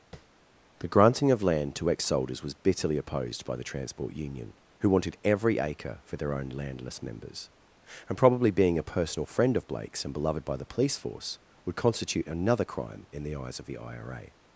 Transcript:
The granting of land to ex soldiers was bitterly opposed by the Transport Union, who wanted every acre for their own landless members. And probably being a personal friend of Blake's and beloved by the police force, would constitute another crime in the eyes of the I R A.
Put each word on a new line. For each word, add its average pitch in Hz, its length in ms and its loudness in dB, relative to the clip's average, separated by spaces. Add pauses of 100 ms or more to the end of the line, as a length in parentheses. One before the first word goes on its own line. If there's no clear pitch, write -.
(800)
The 85 80 -6
granting 123 440 8
of 104 100 2
land 76 320 2
to 82 160 0
ex - 140 0
soldiers 64 360 0
was 71 140 -8
bitterly 85 420 0
opposed 65 480 -6
by 62 120 -6
the 62 80 -10
Transport 65 480 -8
Union, 67 400 -10 (260)
who 107 100 4
wanted 95 360 4
every 107 340 2
acre 71 460 -6
for - 100 -10
their 73 180 -4
own 67 180 -4
landless 65 520 -8
members. - 480 -12 (580)
And 95 80 -2
probably 123 360 6
being 87 260 6
a - 140 -6
personal 82 340 -2
friend 123 300 2
of 85 100 -2
Blake's - 380 -8
and 71 80 -6
beloved 76 320 -2
by 69 120 -4
the - 80 -8
police 139 320 -2
force, - 420 -10 (260)
would 90 100 -4
constitute - 520 0
another 90 380 0
crime 53 460 -8
in 73 140 -8
the 76 100 -4
eyes 64 240 -8
of 60 60 -14
the 65 120 -10
I 58 200 -12
R 58 160 -10
A. - 260 -14 (180)